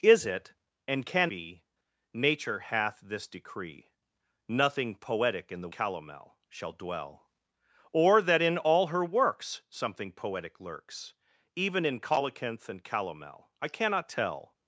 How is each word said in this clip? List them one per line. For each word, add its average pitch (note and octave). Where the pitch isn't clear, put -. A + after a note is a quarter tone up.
Is G#3+
it, F#2+
and C3+
can F3+
be, F2
Nature B2
hath G#2+
this G2+
decree, F2
Nothing B2+
poetic A2
in F2
the F2
calomel E2
shall -
dwell? E2
Or F#3+
that E3+
in E3+
all E3
her F3
works G3
Something G#2
poetic F2+
lurks, -
Even F#3
in B2+
colocynth C3
and F#2
calomel? D#2
I D#3
cannot G#3
tell. F2+